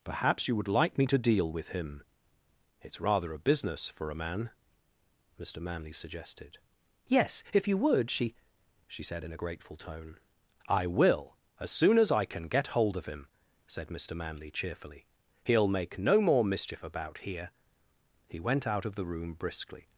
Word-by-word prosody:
"Perhaps - - +1
you 120 - +1
would 105 -2 -3
like 150 - +3
me 135 - +5
to 135 +1 +4
deal 110 -9 +2
with 80 0 -7
him? 75 -6 -7 0.8
It's - - -12
rather 95 -6 +1
a 80 - -10
business 145 +2 +1
for 80 - -8
a 75 - -8
man," 85 +8 -5 0.9
Mister 80 - -8
Manley 85 -3 -8
suggested. 75 - -7 0.5
"Yes, 255 -2 +4
if 200 0 +4
you 195 -1 +3
would," 195 - +3
she 115 -2 -1 0.5
she - - -10
said 85 -1 -3
in 80 - -10
a 80 - -11
grateful 85 0 -9
tone. 80 0 -13 0.5
"I 90 - +2
will, 90 - +3 0.2
as - - 0
soon 230 +1 +7
as 225 - +7
I - - +3
can 80 - -9
get 140 - +1
hold 105 -5 +1
of 90 - -7
him," 75 -2 -10 0.4
said - - -3
Mister - - -1
Manley 80 -2 -9
cheerfully. - - -7 0.4
"He'll 110 -4 +5
make 95 -3 -3
no 210 +2 +5
more 130 - +5
mischief 100 -1 -3
about - - -8
here," 90 -2 -8 0.8
He 80 - -9
went 130 +7 0
out 105 -2 -1
of 105 -3 -5
the 95 -3 -5
room 85 -1 -6
briskly. 80 - -4
95 Hz, 175 wpm, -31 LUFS, 80-120 Hz, 0.9 s, soon